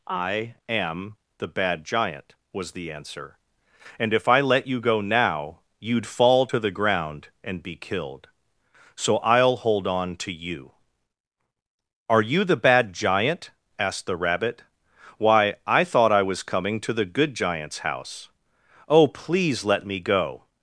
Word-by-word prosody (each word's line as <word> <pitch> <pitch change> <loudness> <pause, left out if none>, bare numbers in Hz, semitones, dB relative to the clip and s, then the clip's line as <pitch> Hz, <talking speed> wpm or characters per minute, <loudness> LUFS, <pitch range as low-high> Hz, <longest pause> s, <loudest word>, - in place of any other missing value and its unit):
"I 105 +6 -4
am 100 -1 -4 0.2
the - - -7
bad 90 -4 -2
giant," - - -4 0.2
was - - -8
the 85 -3 -10
answer, 75 -2 -13 0.6
"and 110 -1 0
if - - -1
I 125 +3 +7
let 130 -1 +2
you 130 -2 -4
go 115 -2 +2
now 100 -8 0 0.2
you'd 115 0 -3
fall 125 +2 +4
to 120 - -2
the 105 -3 -2
ground 85 -7 -2
and 90 -3 -8
be 90 -4 -11
killed. - - -9 0.7
So - - +1
I'll 125 +2 +4
hold 105 -5 -1
on 90 -1 -3
to 100 - -6
you." 85 -6 -10 1.4
"Are 110 -1 +6
you 155 - 0
the 180 - +3
bad 125 -8 +5
giant?" - - 0 0.3
asked - - -3
the - - -3
rabbit. 85 0 -2 0.5
"Why, 110 -2 +4
I 170 - +5
thought 120 -11 +3
I 100 -1 +5
was 95 -2 -4
coming 100 +4 -3
to 105 - -4
the 110 -2 -1
good 140 - -1
giant's 80 -7 -4
house. - - -7 0.6
Oh, 155 -1 +7
please 155 - -2
let 100 -1 +1
me 100 -1 -5
go!" 90 - -1
105 Hz, 155 wpm, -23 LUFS, 90-120 Hz, 1.4 s, I